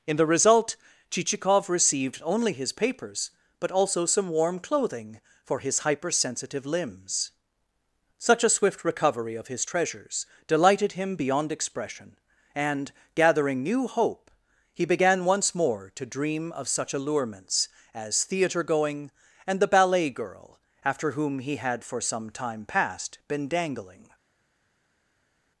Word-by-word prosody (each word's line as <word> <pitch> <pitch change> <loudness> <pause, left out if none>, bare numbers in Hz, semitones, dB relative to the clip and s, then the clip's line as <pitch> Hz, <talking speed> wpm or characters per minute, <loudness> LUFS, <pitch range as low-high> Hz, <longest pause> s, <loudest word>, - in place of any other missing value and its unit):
In 155 -1 -1
the 160 - +5
result 220 +8 +6 0.3
Chichikov 195 +2 +2
received 150 -7 +3
only 210 +5 +1
his 135 -5 -4
papers, 220 - -3 0.3
but 175 - -3
also 190 -2 +2
some 185 +2 +3
warm 165 +3 0
clothing 145 - -3 0.2
for - - -3
his 135 -1 0
hypersensitive 145 -4 -1
limbs. 100 - -3 0.9
Such 235 0 +4
a 230 - +6
swift 200 -2 +3
recovery 135 -9 0
of 115 - -10
his 125 -4 -2
treasures - - -3 0.2
delighted 195 +6 +5
him 190 0 -5
beyond 145 +1 -1
expression, 155 - -7 0.4
and, 145 -1 -2 0.2
gathering 150 -5 +4
new 245 - 0
hope, 225 0 -2 0.4
he 175 - -2
began 185 +1 +4
once 190 0 +3
more 105 - -1
to 135 - -9
dream 155 +6 -4
of 135 -5 -9
such - - -1
allurements 135 -10 -1 0.3
as 110 -2 +1
theatre 185 -2 0
going 150 -3 -1 0.4
and 190 0 -2
the 205 - +4
ballet 185 -5 +5
girl - - -12 0.3
after 140 +2 -1
whom 140 -1 -3
he 145 +3 -5
had 125 -3 -4
for 120 - -7
some 110 -1 -3
time 110 -2 -8
past - - -2
been 145 -1 -4
dangling. 130 - -5
155 Hz, 135 wpm, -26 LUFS, 135-185 Hz, 0.9 s, result